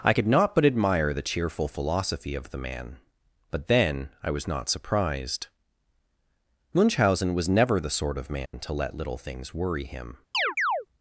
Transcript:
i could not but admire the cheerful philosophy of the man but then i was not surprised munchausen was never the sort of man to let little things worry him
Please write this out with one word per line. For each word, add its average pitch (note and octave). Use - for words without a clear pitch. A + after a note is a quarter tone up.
i A2
could A2
not D#3+
but D3+
admire F#2+
the C#2
cheerful D#2+
philosophy D2+
of C2+
the D2
man B1+
but D2+
then D2+
i F2
was D2
not C#2
surprised D2
munchausen G2
was F2
never G#2+
the D2+
sort C#2+
of C2
man C#2
to -
let C#2+
little C#2
things C2
worry D#2+
him B1+